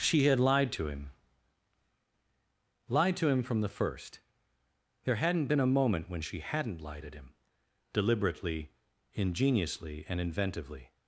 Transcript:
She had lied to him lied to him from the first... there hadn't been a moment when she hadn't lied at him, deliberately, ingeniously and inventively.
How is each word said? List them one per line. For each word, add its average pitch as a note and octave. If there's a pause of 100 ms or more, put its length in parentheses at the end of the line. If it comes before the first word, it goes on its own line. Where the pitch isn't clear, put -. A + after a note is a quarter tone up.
She C#3+
had C#3
lied C3+
to D#2+
him C#2+ (1800)
lied E3+
to E3
him C3
from A2+
the G#2
first... - (840)
there B2
hadn't D#3+
been C#3+
a C3
moment B2
when F2
she E2
hadn't G#2+
lied D2+
at C#2+
him, C#2 (600)
deliberately, F#2 (420)
ingeniously F2+
and F2
inventively. E2 (160)